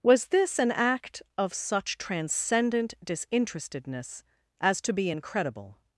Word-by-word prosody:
Was 250 0 +7
this 375 -1 +3
an 250 -4 +4
act 250 +2 +1 0.2
of 195 -2 0
such 200 -2 -1
transcendent 230 +7 +1
disinterestedness 155 - -4 0.4
as 190 +2 +3
to 230 - 0
be 190 -3 0
incredible? 110 - -5
195 Hz, 120 wpm, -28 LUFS, 155-240 Hz, 0.4 s, Was